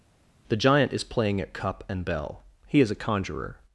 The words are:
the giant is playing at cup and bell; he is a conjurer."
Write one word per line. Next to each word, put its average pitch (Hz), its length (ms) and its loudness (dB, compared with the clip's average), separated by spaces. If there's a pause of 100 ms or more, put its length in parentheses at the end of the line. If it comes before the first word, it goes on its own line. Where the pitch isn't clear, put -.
(480)
the 117 80 2
giant 135 360 4
is 107 120 -4
playing 101 360 0
at - 140 -6
cup - 340 -6
and 92 180 -6
bell; 82 380 -6 (240)
he 151 120 4
is 110 120 4
a - 40 -2
conjurer." 92 600 -4 (180)